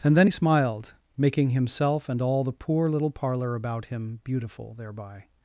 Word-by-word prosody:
And 150 +2 +6
then 185 +2 +9
he 205 - +7
smiled, 140 - +1 0.2
making 140 -1 +2
himself 145 +3 0
and 125 0 -2
all 135 +1 +1
the 130 - -3
poor 160 +5 -1
little 155 0 0
parlor 125 -3 -3
about 115 -1 -6
him 115 -2 -9
beautiful 120 -3 -7
thereby. 105 -3 -14
130 Hz, 175 wpm, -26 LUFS, 115-145 Hz, 0.2 s, then